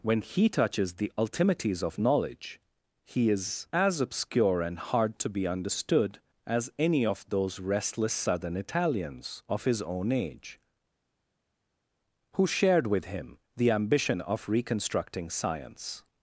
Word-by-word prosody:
When 110 -1 +2
he 215 +4 +3
touches 100 - +1
the 105 +4 -3
"ultimities" 110 - +1
of - - -3
knowledge - - 0 0.4
he 120 -3 +1
is 95 -3 -1
as 185 -3 +3
obscure 105 -7 +2
and 85 0 -4
hard 110 +3 0
to - - -1
be 100 -2 -2
understood 90 +2 0 0.3
as 120 +3 -1
any 155 -5 +4
of 100 -1 -2
those 95 -2 -1
restless 100 +3 0
Southern 85 -1 -1
Italians 100 - -3
of 105 - -3
his 120 -5 +2
own 90 +4 -3
age, 130 -2 -4 1.7
who 190 -1 +3
shared 175 - +4
with 100 -5 +1
him - - -9 0.2
the 120 -1 +5
ambition 105 -2 +2
of 100 +4 -4
reconstructing 105 -5 -1
science. 85 - -5
105 Hz, 135 wpm, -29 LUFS, 95-125 Hz, 1.7 s, the